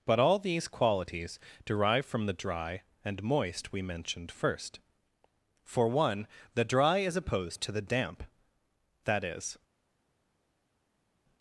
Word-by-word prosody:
But 115 0 +5
all 190 +10 +7
these 175 -5 -1
qualities 85 -3 0 0.3
derive 105 +5 +3
from 125 -5 -2
the 100 - 0
dry 85 0 -5 0.2
and 100 -1 -5
moist 110 - 0
we 100 - -4
mentioned 85 -1 -6
first. - - -2 0.8
For 120 -2 +2
one, 115 -5 +2 0.3
the 120 -1 +4
dry 140 - +5
is 185 -3 0
opposed 100 - -2
to 105 - -1
the 105 +1 -2
damp: 120 +6 -1 0.8
that - - +2
is,. - - -5
105 Hz, 125 wpm, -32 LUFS, 90-135 Hz, 0.8 s, all